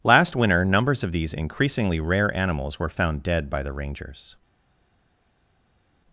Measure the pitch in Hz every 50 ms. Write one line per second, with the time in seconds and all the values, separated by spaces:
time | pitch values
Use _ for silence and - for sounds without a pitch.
0 | _ 113 120 143 175 - - - 120 104 90 87 90 95 95 101 123 143 139 -
1 | - 92 82 85 80 78 80 78 78 76 - - 139 139 - - 110 95 85 80
2 | 78 82 90 98 104 101 - 92 95 92 82 71 67 71 - - 85 80 - -
3 | 90 82 78 71 69 90 85 82 73 67 71 71 69 71 67 71 71 71 69 -
4 | - - - - - - - _ _ _ _ _ _ _ _ _ _ _ _ _
5 | _ _ _ _ _ _ _ _ _ _ _ _ _ _ _ _ _ _ _ _
6 | _ _